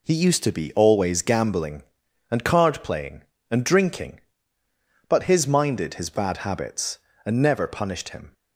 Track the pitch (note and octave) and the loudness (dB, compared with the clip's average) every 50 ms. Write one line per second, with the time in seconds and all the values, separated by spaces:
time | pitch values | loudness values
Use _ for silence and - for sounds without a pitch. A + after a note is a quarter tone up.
0 | _ - D#3+ D#3+ F3 F3+ E3 - - G#2+ - E2+ D#2 - - G#2+ G#2+ A2 A2 G2+ | _ -2 0 2 4 2 2 2 0 -2 -2 -2 -6 -2 2 6 6 6 6 6
1 | F#2 F2 F2+ F2 - - A#2 A2+ A2+ A2 F#2 F2+ D#2 D2+ D2 D2 - _ _ _ | 2 0 0 -2 0 0 0 2 0 0 -2 -4 -4 -6 -8 -12 -16 _ _ _
2 | _ _ _ _ _ _ A#2 A#2+ - - F3 E3+ E3+ D#3+ - - - - F2+ D2+ | _ _ _ _ _ _ -6 -4 0 2 4 4 4 4 0 -4 -8 -6 -6 -6
3 | C#2+ C#2 - - _ _ _ _ _ _ A#2 B2 B2 B2+ D#3+ G3 G3 F3 - - | -6 -10 -14 -18 _ _ _ _ _ _ -2 -2 0 2 2 2 2 2 -4 -8
4 | - C2+ - - _ _ _ _ _ _ _ _ _ _ _ _ _ _ _ _ | -12 -12 -12 -20 _ _ _ _ _ _ _ _ _ _ _ _ _ _ _ _
5 | _ _ E3 C3+ - - F#3 F3 C#3 C3+ C#3+ C#3 D3 D3 C3 G2+ E2+ - - - | _ _ 0 0 4 2 2 2 2 2 2 2 2 2 -2 -2 -4 -6 -6 -8
6 | F2 D#2+ _ - G2+ F#2+ F2 - - G2+ F#2 D#2 C#2+ - - - - - - _ | -10 -6 _ -4 -2 -2 -4 -4 -4 -6 -6 -4 -6 -8 -8 -8 -8 -8 -10 _
7 | _ _ _ _ _ G#2 A2 B2 C#3 D3+ C3+ G#2 F#2 - - - G#2+ F#2+ F2+ - | _ _ _ _ _ -2 0 2 2 2 2 0 -2 -6 -4 -6 -6 -6 -6 -8
8 | - - - C#2+ C#2+ D2+ _ _ _ _ _ | -10 -12 -14 -16 -18 -20 _ _ _ _ _